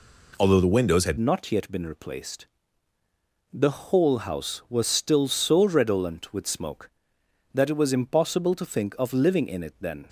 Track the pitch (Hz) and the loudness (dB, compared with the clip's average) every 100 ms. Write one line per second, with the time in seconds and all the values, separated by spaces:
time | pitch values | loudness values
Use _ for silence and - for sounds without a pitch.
0 | - - - - 98 95 90 110 117 87 | -20 -20 -20 0 4 6 6 2 4 2
1 | 90 113 117 185 - 104 - 95 82 76 | 2 0 0 -2 -2 -4 -4 -8 -8 -12
2 | - 67 - - - _ _ _ _ _ | -12 -12 -14 -16 -20 _ _ _ _ _
3 | _ _ _ _ _ 127 143 139 - 190 | _ _ _ _ _ 0 0 0 0 2
4 | 156 123 101 73 - - _ 120 110 - | 4 2 -2 -6 -6 -12 _ -2 0 -2
5 | - 147 139 - - 160 208 160 110 98 | 2 0 2 -2 2 4 4 2 2 0
6 | 90 82 - 101 - - 80 69 - _ | -2 -6 -10 -8 -8 -8 -8 -10 -18 _
7 | _ _ _ _ _ 131 139 151 147 127 | _ _ _ _ _ -2 0 2 0 0
8 | 123 156 165 185 175 180 180 - 101 - | 2 0 0 -2 -2 -4 -4 -4 -4 -4
9 | 127 131 151 185 127 92 78 _ 87 73 | -2 2 2 0 -4 -6 -10 _ -10 -8
10 | - | -14